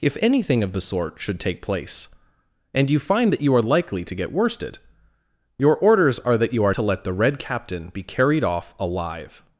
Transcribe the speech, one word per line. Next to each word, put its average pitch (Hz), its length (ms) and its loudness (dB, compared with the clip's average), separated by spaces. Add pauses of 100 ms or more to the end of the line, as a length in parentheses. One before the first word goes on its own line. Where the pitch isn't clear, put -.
If 147 200 -2
anything 220 420 2
of 95 100 -4
the 95 80 -2
sort 87 380 -6
should 92 200 -6
take 90 220 -4
place, - 460 -6 (680)
and 135 160 0
you 147 100 2
find 214 320 2
that 120 100 -2
you 143 120 2
are 120 80 4
likely 113 420 0
to 90 120 -10
get 90 160 -6
worsted, 202 480 -4 (800)
your 143 200 4
orders 175 420 4
are 120 180 2
that 110 160 0
you 113 100 2
are 101 100 4
to 120 80 -2
let 101 220 0
the 92 100 -4
Red 123 260 0
Captain 90 500 -8
be 98 140 -10
carried 143 400 0
off 87 340 -4
alive. 85 640 -6 (180)